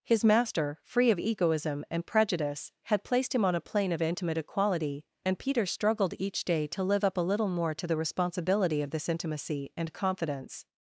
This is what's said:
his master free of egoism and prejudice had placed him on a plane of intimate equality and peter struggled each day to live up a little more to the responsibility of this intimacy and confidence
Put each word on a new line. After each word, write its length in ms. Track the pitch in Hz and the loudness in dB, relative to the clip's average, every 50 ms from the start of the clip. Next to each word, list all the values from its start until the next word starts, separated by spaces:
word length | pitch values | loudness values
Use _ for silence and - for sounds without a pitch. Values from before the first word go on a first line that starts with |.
| _ | _
his 200 | - 233 214 - | 0 0 4 4
master 560 | 214 208 233 151 - - 160 151 143 151 _ _ | 4 4 4 2 0 -2 -2 -2 -2 -4 _ _
free 280 | _ - 240 254 247 | _ 2 4 4 4
of 80 | 202 170 | 4 2
egoism 680 | - 226 220 - 180 165 160 156 - 156 143 147 - _ | 0 -2 0 2 2 2 2 2 0 -2 -2 -4 -4 _
and 160 | 151 170 170 | -4 -4 -4
prejudice 680 | - - 220 220 - 190 160 151 147 143 - - - _ _ _ | 0 2 2 2 2 0 -2 -2 -4 -4 -8 -12 -16 _ _ _
had 200 | - 214 202 _ | -2 -2 -2 _
placed 320 | - 247 254 262 - - | 0 0 0 0 0 0
him 100 | 240 208 | 2 2
on 100 | 185 180 | 2 0
a 60 | 170 | 0
plane 300 | _ - - 208 202 185 | _ -2 -2 0 0 0
of 100 | 170 156 | 0 0
intimate 360 | 165 160 175 - 185 170 160 | 0 -2 -2 -2 -2 -2 -2
equality 680 | 165 151 - - 202 196 208 185 165 156 143 143 143 - _ _ _ _ | -2 -4 -4 -2 0 0 0 0 0 -2 -4 -4 -6 -12 _ _ _ _
and 140 | 190 190 | -4 -4
peter 300 | - - 269 269 254 202 | -2 -2 -2 0 0 0
struggled 480 | 175 - - - 208 226 208 202 170 180 | -2 -2 0 0 0 2 2 0 0 0
each 260 | - 190 202 - - - | -4 -4 -4 -4 -4 -2
day 220 | - 170 156 151 | 0 0 0 0
to 160 | 147 - - 185 | -2 -2 -2 0
live 200 | 185 202 202 208 | 0 2 2 2
up 140 | 196 - | 0 0
a 100 | 185 170 | 0 0
little 220 | 180 196 208 220 190 | 0 0 0 0 0
more 260 | 180 175 170 160 156 | 0 0 0 -2 -2
to 100 | - - | -4 -2
the 120 | 160 165 | -2 0
responsibility 840 | 156 160 - - - 180 180 - 180 165 180 190 214 202 165 160 147 | 0 0 -2 0 0 -2 0 -2 -2 0 2 2 2 2 2 2 0
of 80 | 147 143 | 0 -2
this 200 | - 156 - - | -4 -4 -2 -2
intimacy 640 | 165 165 - 160 151 147 - - 151 143 139 - _ | -2 -2 -2 -4 -6 -6 -4 -4 -4 -4 -4 -8 _
and 160 | - 165 156 - | -4 -4 -4 -4
confidence 720 | - 208 185 190 - - 156 143 135 - - - - - _ _ _ _ | -2 -2 -2 -2 -2 -4 -4 -4 -6 -8 -12 -14 -16 -18 _ _ _ _